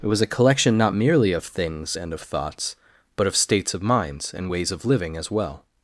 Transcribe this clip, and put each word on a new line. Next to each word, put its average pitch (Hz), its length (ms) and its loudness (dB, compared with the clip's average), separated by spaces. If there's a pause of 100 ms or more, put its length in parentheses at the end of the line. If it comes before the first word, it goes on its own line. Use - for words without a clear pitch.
It 107 40 -2
was 104 140 2
a 110 60 4
collection 127 500 4
not 107 180 2
merely 113 400 4
of 82 120 -2
things 80 520 -6
and 87 180 -8
of 92 80 -8
thoughts, - 540 -6 (400)
but 101 120 2
of 95 100 0
states - 380 2
of 90 80 -6
minds 95 500 -2
and 92 180 -6
ways 87 220 -2
of 92 140 -8
living 90 320 0
as 80 140 -8
well. 95 340 -4 (200)